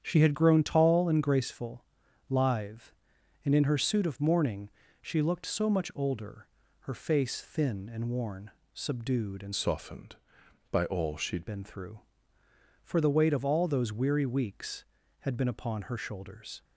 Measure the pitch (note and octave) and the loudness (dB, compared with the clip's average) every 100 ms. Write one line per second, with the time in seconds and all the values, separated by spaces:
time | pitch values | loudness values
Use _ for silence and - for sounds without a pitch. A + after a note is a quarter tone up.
0 | - D#3 D#3 D3 E3 D#3+ D3 D#3+ E3 E3+ | 2 4 4 6 6 6 4 4 6 4
1 | F3 D#3 C#3+ C3+ B2 - A#2 A#2+ _ _ | 4 2 2 0 0 -8 -10 -10 _ _
2 | _ _ _ C3 C3 A#2 G2+ A2 - _ | _ _ _ 0 2 0 -4 -12 -20 _
3 | _ _ _ _ C#3+ D3 C#3+ D3 - G#3 | _ _ _ _ 2 4 4 2 2 0
4 | F3+ - D3+ E3+ C#3 G2+ G#2 _ _ _ | 0 0 2 2 2 -2 -12 _ _ _
5 | - D#3+ D3+ F3+ - - G#3+ G3+ - - | -4 0 0 -2 -6 -2 0 0 -2 -4
6 | C#3 A#2+ G#2 - - _ _ _ - B2+ | -4 -4 -8 -14 -20 _ _ _ -10 -8
7 | - D3+ C3 - - - C#3+ G2 G2+ A#2 | 0 0 0 -6 -6 -2 0 -2 -6 -6
8 | A#2 B2 A2+ F#2+ G#2 _ _ - - B2 | -2 -2 -4 -6 -12 _ _ -10 -6 -4
9 | A#2 B2 G#2 G2 G2 G2+ - D#2 - - | 0 0 0 -6 -6 -2 0 -2 -4 -14
10 | - - _ - - _ _ F2 F2 F#2 | -16 -20 _ -20 -20 _ _ 0 0 0
11 | D#2+ D#2 - F2+ F2+ G2+ G2 G2+ F#2 G#2 | -2 -4 -4 -6 -6 -10 -10 -12 -12 -14
12 | _ _ _ _ _ _ _ _ _ F3 | _ _ _ _ _ _ _ _ _ 2
13 | D3 D3 D#3+ C#3 C#3 D#3 F3 C3+ A#2 G#2+ | 4 4 4 2 2 2 2 2 0 0
14 | C3+ D3 C3+ C3 A2 - - - _ _ | 0 2 0 0 -2 -6 -12 -12 _ _
15 | _ _ C#3+ A#2+ B2+ A#2 A#2+ G#2+ F#2+ A#2 | _ _ -6 0 -2 -2 -4 -4 -6 -8
16 | - G2 F#2+ A2 - - _ | -6 -10 -10 -14 -14 -16 _